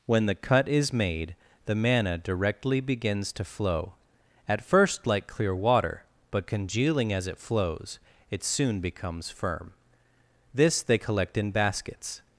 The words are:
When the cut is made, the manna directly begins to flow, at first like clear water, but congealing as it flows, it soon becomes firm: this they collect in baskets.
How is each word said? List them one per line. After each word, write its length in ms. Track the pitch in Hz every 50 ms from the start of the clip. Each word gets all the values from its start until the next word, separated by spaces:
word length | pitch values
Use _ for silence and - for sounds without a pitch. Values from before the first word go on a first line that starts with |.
| _
When 200 | - 117 113 110
the 100 | 104 98
cut 320 | - - - 131 131 139
is 240 | 139 147 147 147 139
made, 440 | 127 117 104 90 82 80 82 80 87 _ _ _ _ _ _
the 100 | - 107
manna 420 | 107 110 120 127 120 104 92 87
directly 640 | 85 87 - 92 90 98 101 107 - - 135 131 131
begins 500 | 131 135 131 117 117 107 104 101 98 - -
to 100 | - 98
flow, 500 | - - - 104 95 87 78 82 92 - _ _ _ _ _ _ _ _ _ _
at 180 | - 104 110 -
first 420 | - - 190 202 185 - - -
like 200 | 117 104 101 -
clear 280 | - - - 107 98 92
water, 480 | 92 98 117 127 113 90 82 - - - _ _ _ _ _
but 160 | - 101 92
congealing 680 | - 113 104 98 92 - 113 131 156 160 139 117 107 101
as 140 | 95 92
it 120 | 95 - -
flows, 600 | - - 117 110 95 85 78 - - - - - _ _ _ _ _ _
it 140 | 104 98 -
soon 360 | - - - 143 127 107 95
becomes 500 | 87 90 - - - 90 82 85 80 -
firm: 440 | - - - 92 80 82 85 90 - _ _ _ _ _ _ _ _ _ _ _ _ _ _ _ -
this 280 | 123 151 165 - -
they 160 | - - 117
collect 400 | 107 - - 107 101 92 - -
in 140 | 113 104 104
baskets. 680 | 95 110 104 101 95 - - - - _ - - - - _ _ _